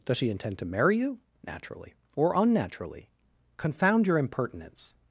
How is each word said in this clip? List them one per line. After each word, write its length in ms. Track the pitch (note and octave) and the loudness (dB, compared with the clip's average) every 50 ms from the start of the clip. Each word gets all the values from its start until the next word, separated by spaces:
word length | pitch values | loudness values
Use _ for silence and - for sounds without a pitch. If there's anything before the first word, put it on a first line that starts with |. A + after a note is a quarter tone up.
| _ | _
"Does 120 | - B2 | 0 0
she 120 | - C3+ A#2 | 0 0 -2
intend 280 | G#2 F#2+ - A2+ G2 - | -2 -4 -6 -6 -6 -6
to 60 | - | -8
marry 320 | E2+ F2+ G2+ C3 F3+ G#3+ | -6 -2 2 2 4 4
you?" 220 | A3+ B3+ C#4+ C4 - _ _ _ _ - | 2 0 -2 -4 -8 _ _ _ _ -14
"Naturally." 480 | - - - - - - - - - _ _ _ _ _ | -12 -12 -12 -12 -14 -14 -14 -14 -18 _ _ _ _ _
"Or 200 | C#3 D3 F3 F3 | 0 2 2 4
unnaturally?" 720 | F3 G#3+ A#3+ A#3 F3+ G#2 E2+ - - - - - - - _ _ _ _ _ _ _ _ _ _ | 4 4 4 4 2 0 -2 -6 -10 -10 -10 -10 -14 -18 _ _ _ _ _ _ _ _ _ _
"Confound 500 | - - D#3 C#3 - F#3 F#3+ A3 A3+ G#3+ | -4 -4 -4 0 2 4 4 6 4 4
your 100 | F#3+ E3+ | 4 4
impertinence!" 760 | D#3 C#3 B2 - - B2 - - E2+ D#2+ - _ - - - _ _ _ _ | 4 2 0 0 -2 -4 -2 -4 -12 -14 -14 _ -16 -16 -16 _ _ _ _